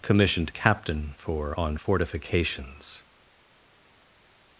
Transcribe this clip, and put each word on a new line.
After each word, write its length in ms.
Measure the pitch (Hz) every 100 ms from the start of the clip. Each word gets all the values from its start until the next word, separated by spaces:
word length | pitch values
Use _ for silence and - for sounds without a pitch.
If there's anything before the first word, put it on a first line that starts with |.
Commissioned 480 | - 104 95 - 80
captain 600 | - 110 101 - 76 73
for 400 | 69 - 80 73 76
on 180 | 80
fortifications. 1300 | 78 - 92 85 85 - 90 80 - 67 - - - - _ _ _ _ _ _ _ _ _ _ _ _ _ _